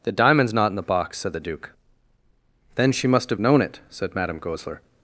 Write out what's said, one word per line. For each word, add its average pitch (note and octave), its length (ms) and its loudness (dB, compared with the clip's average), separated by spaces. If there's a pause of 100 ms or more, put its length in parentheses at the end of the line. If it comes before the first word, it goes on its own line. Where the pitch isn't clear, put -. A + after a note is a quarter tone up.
"The A2+ 80 -2
diamonds B2 420 4
not G#2+ 180 2
in F#2+ 40 -8
the G2+ 60 -4
box!" F2+ 380 -2
said F#2 140 -6
the D#2+ 60 -6
duke. D#2+ 320 -10 (1040)
"Then C3 160 2
she - 160 -2
must B2+ 220 2
have G2+ 120 -2
known B2+ 220 4
it," - 180 -4 (100)
said - 260 -8
Madame E2+ 240 -4
Goesler. D#2+ 400 -8 (240)